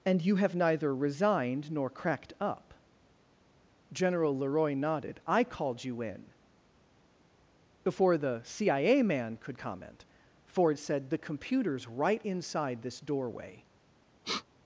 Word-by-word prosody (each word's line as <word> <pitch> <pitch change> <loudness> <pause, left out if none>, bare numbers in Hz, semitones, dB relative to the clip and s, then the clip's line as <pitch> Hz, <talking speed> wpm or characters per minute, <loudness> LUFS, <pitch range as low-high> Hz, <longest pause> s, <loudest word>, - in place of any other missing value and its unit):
"And 185 -2 +4
you 200 +2 +4
have 190 -2 +3
neither 160 -5 +3
resigned 145 -1 +1
nor 140 -4 -1
cracked - - -3
up." - - -4 1.2
General 175 -6 +2
LeRoy 140 +2 +1
nodded. 150 +2 -2
"I 230 +4 +5
called 140 - -5
you 125 -2 -6
in." 110 -5 -9 1.5
Before 185 -2 +4
the 130 -6 -2
C 200 - 0
I 140 - +3
A 255 - +6
man 125 - 0
could 110 - -12
comment, - - -11 0.4
Ford 160 -6 +3
said, 145 -3 -3
"The 160 - 0
computer's 145 - -2
right 150 - +1
inside 160 - -3
this 125 0 -8
doorway. 135 -6 -6
150 Hz, 125 wpm, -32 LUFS, 130-180 Hz, 1.5 s, A